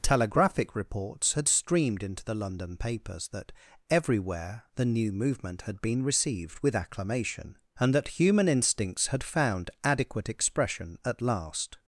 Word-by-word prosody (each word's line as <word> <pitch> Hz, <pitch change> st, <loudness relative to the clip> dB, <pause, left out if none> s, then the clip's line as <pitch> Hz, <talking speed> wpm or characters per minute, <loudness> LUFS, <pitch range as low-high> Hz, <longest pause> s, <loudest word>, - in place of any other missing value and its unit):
Telegraphic 115 Hz, -7 st, +3 dB
reports 100 Hz, +1 st, 0 dB
had 150 Hz, 0 st, 0 dB
streamed 140 Hz, -, +4 dB
into 95 Hz, -2 st, -8 dB
the 110 Hz, -, -4 dB
London 95 Hz, -4 st, -7 dB
papers 115 Hz, +5 st, -7 dB
that -, -, -11 dB, 0.4 s
everywhere 105 Hz, -, 0 dB
the 125 Hz, -, 0 dB
new 115 Hz, -3 st, +1 dB
movement 100 Hz, -5 st, -3 dB
had 100 Hz, -2 st, -8 dB
been 115 Hz, +3 st, 0 dB
received 100 Hz, -, +1 dB
with 140 Hz, -, +2 dB
acclamation, 100 Hz, +5 st, -4 dB, 0.2 s
and 125 Hz, +2 st, +4 dB
that 145 Hz, -, -1 dB
human 195 Hz, +3 st, +6 dB
instincts 120 Hz, -, +3 dB
had 135 Hz, -1 st, -3 dB
found 115 Hz, -, 0 dB
adequate 140 Hz, -2 st, 0 dB
expression 85 Hz, +1 st, -1 dB
at 120 Hz, -1 st, -3 dB
last. 95 Hz, -11 st, -3 dB
115 Hz, 140 wpm, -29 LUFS, 95-135 Hz, 0.4 s, human